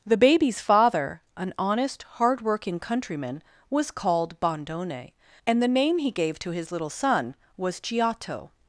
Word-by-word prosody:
The 225 +1 +3
baby's 265 - +6
father, 210 -9 +4 0.2
an 185 +1 -6
honest, 215 +8 -1
hard 245 +2 +1
working 215 -5 -2
countryman, 160 - -5 0.3
was 295 +2 0
called 170 -2 -1
Bondone, 160 -4 -4 0.3
and 230 +1 +3
the 245 - +3
name 275 +7 +3
he 280 -5 0
gave 160 -6 -2
to 175 - -6
his 170 0 -7
little 160 -3 -4
son 240 - 0 0.2
was 185 -1 -4
Giotto. 230 -1 -3
205 Hz, 150 wpm, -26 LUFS, 165-245 Hz, 0.3 s, baby's